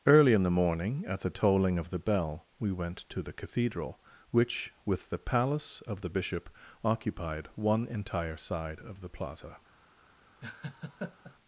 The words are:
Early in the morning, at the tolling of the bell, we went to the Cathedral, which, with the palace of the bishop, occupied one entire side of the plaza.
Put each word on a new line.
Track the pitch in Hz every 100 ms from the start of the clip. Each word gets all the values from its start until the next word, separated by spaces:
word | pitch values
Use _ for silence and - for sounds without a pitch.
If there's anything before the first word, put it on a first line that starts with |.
| -
Early | 151 139
in | 107
the | 92 87
morning, | 87 82 95 143 208
at | 95
the | 92
tolling | - 104 98 95 90
of | 80
the | 87
bell, | 95 101 80 76 _ _
we | 104
went | 90 85 87 -
to | -
the | 80
Cathedral, | - - - 120 87 71 - - - _
which, | 117 120 - - _
with | - 92 -
the | 87
palace | - 120 131 147 - -
of | - 95
the | 87
bishop, | 92 - 87 - - - -
occupied | 113 110 110 - 85 78 - -
one | 107 110 117
entire | 110 101 90 82 80
side | - 85 80 80
of | - 98
the | 90
plaza. | - 69 80 82 - _ _ _ _ _ _ _ _ 113 - 139 - - _ 175 _ 139 _